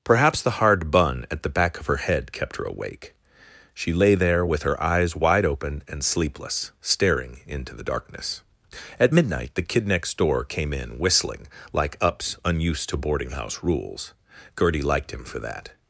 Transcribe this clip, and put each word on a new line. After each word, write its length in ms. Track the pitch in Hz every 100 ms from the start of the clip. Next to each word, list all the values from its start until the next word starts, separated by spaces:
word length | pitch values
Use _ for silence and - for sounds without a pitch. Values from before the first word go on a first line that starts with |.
Perhaps 380 | - 117 147 -
the 160 | 123 -
hard 320 | 110 98 80
bun 380 | 90 78 64 58
at 140 | 76
the 60 | -
back 300 | 90 87 -
of 60 |
her 120 | - 69
head 340 | - 78 60
kept 240 | - -
her 80 | -
awake. 540 | 50 50 50 - - _ _ _ - - _
She 200 | - -
lay 220 | 85 101
there 300 | 98 90 87
with 180 | 87 76
her 180 | 71 71
eyes 360 | 82 87 87 80
wide 280 | 80 95
open 380 | 92 80 73 71 -
and 160 | 73
sleepless, 680 | - - 78 - - - - _
staring 600 | - - 98 67 62 62 -
into 260 | 71 62
the 100 | 57
darkness. 580 | - 62 - - - - _ _ _ - - -
At 140 | 127
midnight 440 | 160 135 65 62 -
the 60 |
Kid 260 | 87 117 101
Next 300 | 90 - -
Door 280 | 85 65 65
came 280 | - 76
in 260 | 69 60 60
whistling, 480 | 90 - - 55 - - -
like 260 | 80 73 -
ups 340 | 87 - - -
unused 460 | 90 82 82 78 -
to 80 | 69
boarding 340 | 73 73 64
house 320 | 62 53 -
rules. 500 | 87 73 50 50 - _ _ - - -
Gertie 220 | 87 80
liked 300 | 69 71 -
him 120 | -
for 160 | - 58
that. 360 | 55 - - _